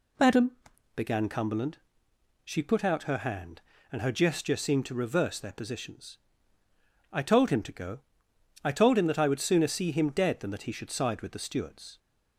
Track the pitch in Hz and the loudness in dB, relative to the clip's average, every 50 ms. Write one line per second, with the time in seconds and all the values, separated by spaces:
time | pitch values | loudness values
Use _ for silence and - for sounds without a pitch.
0 | _ _ _ - 277 254 247 247 247 247 - _ _ - _ _ _ _ _ - | _ _ _ 4 6 6 8 6 4 4 0 _ _ -20 _ _ _ _ _ -6
1 | 113 - 117 107 107 104 - 123 110 107 107 110 123 156 165 _ _ _ _ _ | -4 -2 0 0 0 0 -2 -2 -2 -2 -2 -2 -2 -4 -6 _ _ _ _ _
2 | _ _ _ _ _ _ _ _ _ - - 165 139 - 226 214 - 190 165 139 | _ _ _ _ _ _ _ _ _ -6 -6 -6 0 0 0 0 2 -2 -2 -2
3 | - - 139 113 101 131 104 92 85 85 82 - _ _ _ _ _ _ - 113 | -2 -4 -4 -2 -2 -6 -6 -6 -10 -14 -18 -20 _ _ _ _ _ _ -8 -4
4 | 101 131 113 - 170 170 147 - - - 135 - - - 143 135 127 - 131 120 | -4 -4 0 2 0 0 0 -2 -4 -4 -4 -2 0 0 0 0 0 -2 -4 -6
5 | 123 113 127 175 156 101 - - - 101 - - 113 101 120 - - - - - | -4 0 0 0 0 0 -4 -10 -12 -12 -10 -10 -8 -8 -8 -10 -10 -14 -16 -18
6 | - - - _ _ _ _ _ _ _ _ _ _ _ _ _ _ _ _ _ | -20 -20 -20 _ _ _ _ _ _ _ _ _ _ _ _ _ _ _ _ _
7 | _ _ - - 139 - 220 247 269 - 147 113 98 - - - 92 90 104 131 | _ _ -4 -4 2 6 6 6 6 6 2 0 0 -4 -10 -10 -8 -8 -8 -10
8 | _ _ _ _ _ _ _ _ _ _ _ - - 151 135 - 214 247 262 208 | _ _ _ _ _ _ _ _ _ _ _ -6 -4 -4 4 6 6 6 6 4
9 | 180 160 147 156 156 143 139 135 - - 185 170 156 143 - - 185 175 131 160 | 2 2 2 2 2 2 2 0 0 2 4 4 4 2 0 -4 -4 -2 0 0
10 | 156 147 139 - 190 170 120 - - 101 101 98 - 123 110 - 113 - - - | 0 0 2 0 0 0 0 -4 -6 -8 -8 -8 -8 -8 -8 -8 -10 -10 -4 -2
11 | 139 120 107 - - 95 - - - - - 135 90 73 - - - - - _ | -2 -2 -2 -4 -8 -12 -10 -10 -12 -6 -4 -6 -6 -6 -12 -20 -20 -20 -20 _
12 | _ _ _ _ _ _ _ | _ _ _ _ _ _ _